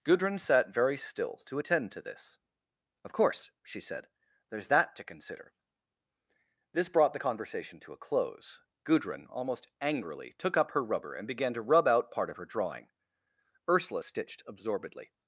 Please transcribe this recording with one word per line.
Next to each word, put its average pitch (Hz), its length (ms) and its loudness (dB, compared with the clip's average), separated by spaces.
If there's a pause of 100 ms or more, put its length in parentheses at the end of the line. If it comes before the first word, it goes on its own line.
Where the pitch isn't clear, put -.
Gudrun 185 360 4
sat 127 340 4
very 131 240 2
still, - 480 -6
to 135 140 -6
attend 147 340 0
to - 100 -10
this. - 360 -14 (640)
"Of - 80 -12
course," - 400 0 (140)
she - 160 -10
said, - 260 -10 (420)
"there's 107 200 -8
that 156 260 4
to 101 80 -12
consider." - 500 -14 (1200)
This 170 140 0
brought 151 260 6
the 135 60 -8
conversation 104 640 -4
to 73 140 -14
a - 40 -16
close. - 600 -4 (240)
Gudrun, 147 440 0
almost 127 400 -6 (120)
angrily, 87 540 -4
took 180 240 -2
up 151 140 2
her 139 120 0
rubber 87 300 -2
and 90 120 -8
began 127 280 -2
to 117 80 -6
rub 143 260 6
out 120 240 4
part 95 160 -2
of 80 80 -10
her 90 100 -12
drawing. 78 440 -4 (800)
Ursula 113 340 2
stitched - 460 -8
absorbedly. 95 640 -6 (160)